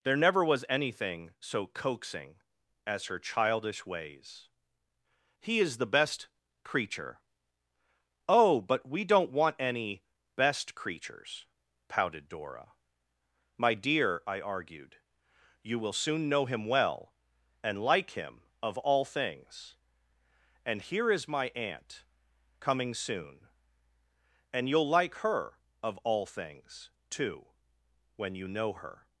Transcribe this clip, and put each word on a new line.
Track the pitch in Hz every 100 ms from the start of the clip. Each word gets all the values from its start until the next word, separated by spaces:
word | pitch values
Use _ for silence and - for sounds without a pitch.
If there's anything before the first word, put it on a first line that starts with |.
(There | 131 139
never | 170 190
was | 165 135 -
anything | 135 135 - 98 85 82 _
so | - 113 95
coaxing | - 135 120 - 82 69 80 _ _ _ _ -
as | 101
her | - 92
childish | - - 110 113 107 101
ways.) | - 87 78 69 - - - _ _ _ _ _ _ _ _ _
'He | - 226
is | 180 117
the | 120
best | 135 151 - - _ _ _
creature!' | - 143 107 - 67 60 _ _ _ _ _ _ _ _ _ _ -
'Oh, | 214 214 135
but | 92 131 131
we | 165
don't | 190 202 170
want | 135 156 -
any | 127 120 107 95 _ _ _
best | - 139 139 -
creatures!' | - 104 80 - 50 - - - _ _ _ _
pouted | - 92 80 73
Dora. | 82 73 62 - _ _ _ _ _ _ _ _ -
'My | 117
dear,' | 110 120 156 113 85
I | - 98
argued, | 95 95 78 78 67 - _ _ _ _ _ _
'you | 110 117
will | 107
soon | - 156 156 151
know | 143 127
him | 120
well, | 107 135 98 65 - _ _ _ _ _
and | 110 98
like | 117 180 190
him | - 76 60 _ _
of | 113 95
all | 143 139
things. | 135 147 117 71 67 - - _ _ _ _ _ _ _ _ _
And | 123 104
here | - 190 233
is | 185 143
my | 143 127
aunt | 120 110 71 _ - _ _ _ _ _ _
coming | - 131 123
soon; | 113 - 101 73 67 - _ _ _ _ _ _ _ _ _ _
and | 127 131
you'll | 156 147
like | 170 180
her | - 220 165 64 _ _ _
of | 110 98
all | 117 110
things | 95 - 80 69 _ - - _ _
too, | - 120 71 - _ _ _ _ _ _
when | - 98
you | 95 95
know | 104 110
her. | 95 65 50 _ _